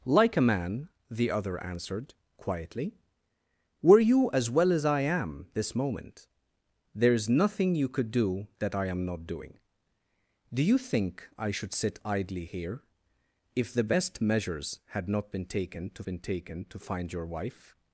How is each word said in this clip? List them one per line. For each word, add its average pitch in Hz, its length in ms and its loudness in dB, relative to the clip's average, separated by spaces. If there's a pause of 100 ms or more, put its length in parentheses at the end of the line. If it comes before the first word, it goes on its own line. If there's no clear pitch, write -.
"Like 208 300 4
a 170 60 4
man," 110 480 0 (220)
the 117 180 -2
other 95 340 -4
answered 92 520 -8 (200)
quietly. 101 640 -6 (840)
"Were 190 160 12
you 247 320 6
as 127 180 2
well 165 220 4
as 160 120 2
I 147 180 2
am 110 520 -2
this - 220 -4
moment, 127 500 -6 (720)
there's 113 340 4
nothing 185 460 2
you 139 120 0
could 123 220 -2
do 101 380 0 (100)
that 101 160 -2
I 98 140 0
am 92 180 -2
not 85 220 -6
doing. 73 320 -10 (920)
Do 123 120 -2
you 233 160 4
think 104 580 -4
I 107 140 -4
should 98 220 -8
sit - 300 -4
idly 98 420 -4
here, 87 400 -8 (720)
if 120 180 -2
the 120 100 0
best 110 380 -2
measures 98 640 -2
had 95 240 -6
not 104 220 -2
been 95 120 -6
taken 90 460 -6
to - 160 -14
been 92 120 -6
taken 87 480 -8
to - 140 -16
find 90 340 -8
your 85 140 -6
wife?" 85 500 -10 (180)